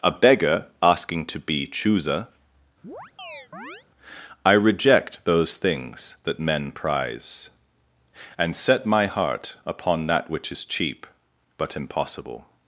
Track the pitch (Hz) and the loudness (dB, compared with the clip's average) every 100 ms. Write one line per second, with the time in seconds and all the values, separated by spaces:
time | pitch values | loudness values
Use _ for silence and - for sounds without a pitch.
0 | 90 - 123 123 78 78 - _ 87 87 | 0 6 6 8 4 2 -2 _ 4 4
1 | - 85 76 80 - 73 69 - 107 101 | 0 -6 -6 -8 -4 -4 -4 -2 0 2
2 | 73 69 117 _ _ _ _ _ 208 440 | 0 -2 -4 _ _ _ _ _ -18 -18
3 | - - 719 294 262 - 262 403 _ _ | -18 -18 -18 -18 -18 -18 -16 -18 _ _
4 | - - - - 95 104 107 95 139 117 | -20 -20 -20 0 4 6 4 4 4 4
5 | - - - 85 80 - 95 73 62 55 | 2 -6 2 2 2 -2 -2 -2 -8 -12
6 | - - - 78 80 76 71 - 78 69 | -14 -8 -8 -4 -2 -2 -6 -6 -4 -2
7 | 64 60 - - - _ _ _ _ _ | -4 -8 -6 -6 -8 _ _ _ _ _
8 | _ - - - 85 82 - 127 107 107 | _ -20 -20 -4 -2 0 2 2 2 2
9 | 98 104 82 60 - - - - - 82 | 2 0 -2 -4 -8 -10 -10 -6 -2 -2
10 | 80 80 - 78 - - - - 80 - | 0 -2 -2 -8 -8 -12 -8 -4 -4 -6
11 | - _ _ _ _ - 76 78 67 - | -20 _ _ _ _ -8 -6 -6 -6 -4
12 | - - 67 58 - _ | -4 -6 -8 -14 -16 _